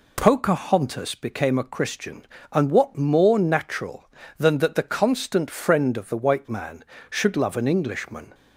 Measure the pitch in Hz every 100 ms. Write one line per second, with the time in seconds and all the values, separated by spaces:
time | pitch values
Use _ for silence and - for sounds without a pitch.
0 | _ - 214 269 - 175 - 185 135 -
1 | 87 - 117 - 139 131 127 - 143 -
2 | - - - - - 151 143 185 269 -
3 | 143 151 196 226 165 156 - - 101 -
4 | _ - - - 156 151 160 - - -
5 | 220 254 - 185 151 - - 156 135 113
6 | 98 117 131 139 - 110 82 82 - -
7 | - - 208 156 117 120 123 185 135 101
8 | - - - - _